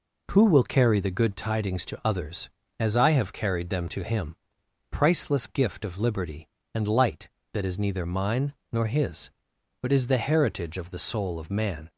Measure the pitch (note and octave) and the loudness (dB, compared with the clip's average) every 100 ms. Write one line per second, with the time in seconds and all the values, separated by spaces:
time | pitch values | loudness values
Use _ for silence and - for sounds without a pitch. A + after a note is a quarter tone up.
0 | _ _ - F#3+ A3 D3 - C#3 B2 G#2+ | _ _ 2 6 8 6 4 2 4 4
1 | F#2+ F2+ A2+ - A2+ A2 G2+ F#2 - - | 0 0 0 0 -4 -2 -2 -2 -4 -2
2 | A2+ F#2+ D#2 - - _ _ - A2+ A2+ | -2 -2 -4 -8 -10 _ _ -4 0 4
3 | C#3 D3 G#2 - G#2 F2+ F2 F#2 F2 - | 4 4 0 -2 -2 -2 -2 -4 -2 -4
4 | F2 A2+ D#2+ - _ _ _ _ _ - | -2 -4 -4 -10 _ _ _ _ _ 0
5 | D3+ F3 - C#3+ - - A#2+ - F#2+ F2+ | 2 2 0 0 0 0 -2 -2 -8 -2
6 | A2+ G2 E2+ D2+ - _ _ A2+ G#2 A2+ | -2 -2 -6 -8 -16 _ _ -4 0 2
7 | B2 D#2 - _ _ G#2+ F#2+ F#2 G2+ F#2 | 2 0 -18 _ _ -4 -4 -2 -2 -2
8 | F2 F2+ G2 B2 C#3+ - _ A#2 A2+ C#3 | -2 -2 -2 -2 -4 -8 _ -2 0 0
9 | B2 - - _ _ _ _ _ B2+ C3+ | -2 -4 -10 _ _ _ _ _ 0 0
10 | A#2+ B2+ - D#3+ B2 - E2+ F#2 F2 E2+ | 2 0 2 2 2 -2 -6 -6 -8 -2
11 | - A2 F#2+ E2 D#2+ G2 G#2+ D2+ D#2 | 0 0 -2 -4 -4 -2 -2 -4 -10